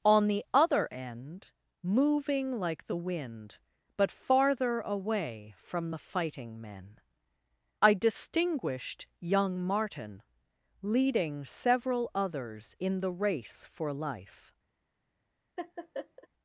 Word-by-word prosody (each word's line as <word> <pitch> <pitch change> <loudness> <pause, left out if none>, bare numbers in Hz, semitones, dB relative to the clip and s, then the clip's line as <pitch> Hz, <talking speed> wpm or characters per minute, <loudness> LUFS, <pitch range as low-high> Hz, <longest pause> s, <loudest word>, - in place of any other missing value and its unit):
On 210 0 +7
the 205 0 +1
other 315 +5 +6
end, 130 +7 -11 0.3
moving 270 - +2
like 165 -4 -3
the 170 - -4
wind, 125 - -7 0.4
but 200 -1 +3
farther 260 -2 +3
away 190 - -3
from 170 -2 -5
the 160 - -5
fighting 145 - -5
men, 100 -2 -15 0.8
I 210 0 +9
distinguished 230 - -1
young 185 0 +1
Martin 185 - -3 0.6
leading 205 - +1
several 245 - +1
others 130 - -4
in 190 0 -1
the 190 -1 -1
race 180 - -3
for 155 -2 -5
life. 140 -9 -8
185 Hz, 100 wpm, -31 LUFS, 140-225 Hz, 0.8 s, I